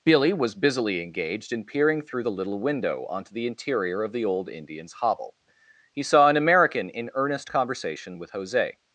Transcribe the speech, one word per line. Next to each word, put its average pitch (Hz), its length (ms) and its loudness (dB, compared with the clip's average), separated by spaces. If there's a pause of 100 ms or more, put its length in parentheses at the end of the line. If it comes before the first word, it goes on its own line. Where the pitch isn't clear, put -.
Billy 160 300 6
was 120 220 -2
busily 107 480 0
engaged 85 500 -4
in 113 100 -6
peering 147 380 0
through 127 220 -6
the 113 100 0
little 98 260 -4
window 98 520 -2
onto 98 240 -8
the 117 120 -4
interior 104 560 -2
of 107 120 -6
the 120 100 -2
old 95 240 0
Indian's 78 460 -14
hovel. - 420 -2 (560)
He 139 120 -6
saw 143 260 8
an 147 80 4
American 151 540 4
in 117 240 -8
earnest 135 340 -2
conversation 98 680 -4
with 85 140 -12
Jose. 98 440 -2 (200)